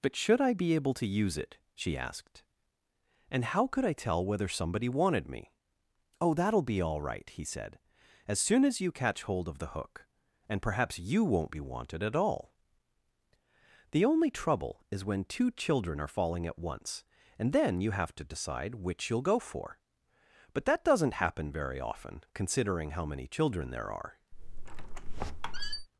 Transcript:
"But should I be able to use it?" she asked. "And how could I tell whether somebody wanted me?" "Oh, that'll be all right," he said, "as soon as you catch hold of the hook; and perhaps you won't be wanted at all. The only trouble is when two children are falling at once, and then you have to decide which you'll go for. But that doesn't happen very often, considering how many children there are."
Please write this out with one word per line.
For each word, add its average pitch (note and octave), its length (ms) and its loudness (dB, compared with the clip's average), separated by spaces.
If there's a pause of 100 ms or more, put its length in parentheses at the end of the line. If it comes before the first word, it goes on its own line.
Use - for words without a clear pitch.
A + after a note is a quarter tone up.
"But - 140 2
should B3 260 4
I B3+ 120 6
be F3 220 2
able C3+ 200 2
to - 100 0
use G2 320 2
it?" - 200 -8 (180)
she D#2 220 -2
asked. - 460 -8 (840)
"And B2+ 160 0
how G#3 220 2
could C4 180 0
I F3+ 80 0
tell F2+ 320 0
whether G2+ 220 0
somebody F#2+ 420 -2
wanted C#3 380 2
me?" A#1+ 240 -12 (680)
"Oh, E3+ 140 4
that'll F3+ 300 4
be A2 180 2
all D#2 200 0
right," A#1 280 -6
he - 140 -10
said, - 360 -8 (480)
"as G3+ 120 0
soon C4 260 6
as C4+ 160 2
you F3+ 100 0
catch A#2 320 -2
hold F#2 240 -2
of D2+ 120 -8
the D#2 140 -6
hook; - 340 -10 (420)
and G2+ 120 -2
perhaps A2+ 360 0
you B2 260 0
won't G2 280 2
be D#2 80 -8
wanted C2 440 -8
at G#2+ 120 -2
all. - 380 -2 (1400)
The E3 140 4
only D#4+ 260 4
trouble F2 580 -2
is F#2+ 160 -4
when G2 180 0
two B3 280 0
children F2+ 480 0
are D2 80 -2
falling E2+ 400 0
at - 120 -6
once, - 440 -8 (340)
and A#2+ 160 0
then G#2+ 280 4
you G#2+ 100 2
have F#2+ 240 -2
to - 80 -10
decide D2+ 520 -6
which F2+ 340 -4
you'll A#2 120 2
go F#3+ 160 2
for. - 420 -8 (760)
But - 120 -2
that D4+ 200 2
doesn't F#3 300 6
happen D#2+ 360 0
very C#2 280 -4
often, - 440 -8 (100)
considering F#2 580 0
how D#2+ 140 -4
many C2+ 220 -6
children F#2+ 420 0
there A#1 220 -6
are." - 300 -10 (1800)